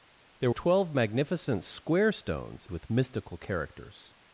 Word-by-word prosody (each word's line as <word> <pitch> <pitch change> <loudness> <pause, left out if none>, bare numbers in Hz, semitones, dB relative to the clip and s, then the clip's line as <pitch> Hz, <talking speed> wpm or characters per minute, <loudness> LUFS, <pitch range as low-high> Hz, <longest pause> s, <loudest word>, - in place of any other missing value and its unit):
There 125 -2 +3
twelve 175 +5 +3
magnificent 135 - +1
square 200 +7 +3
stones - - -7
with 85 +5 -10
mystical 125 -2 -1
characters. - - -8
135 Hz, 110 wpm, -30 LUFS, 115-180 Hz, -, There